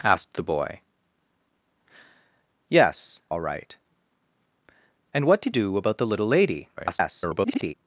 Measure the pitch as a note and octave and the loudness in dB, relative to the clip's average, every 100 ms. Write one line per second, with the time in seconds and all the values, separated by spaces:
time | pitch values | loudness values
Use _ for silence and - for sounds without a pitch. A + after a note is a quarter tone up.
0 | G#2+ F#2 - - E2+ D2+ D2 - _ _ | 4 2 0 -8 -4 -2 -2 -8 _ _
1 | _ _ _ _ _ _ _ _ _ - | _ _ _ _ _ _ _ _ _ -20
2 | - _ _ _ _ _ _ E3 G2 - | -20 _ _ _ _ _ _ 4 4 2
3 | - - _ E2+ D#2 D2 - - _ _ | -12 -14 _ -6 -6 -8 -12 -20 _ _
4 | _ _ _ _ _ _ _ _ _ _ | _ _ _ _ _ _ _ _ _ _
5 | _ D3 C#3+ G3+ C4 C3 G2+ G2 G#2+ G#2+ | _ 0 4 4 2 0 0 0 -2 0
6 | A#2 G2+ G#2+ D3+ G3 D#2 - - - - | -2 0 2 2 2 -2 -10 -8 -6 -2
7 | D#2+ - F2 D#2+ G2 - E2 D2 | -4 -2 -6 -2 -2 -2 -6 -8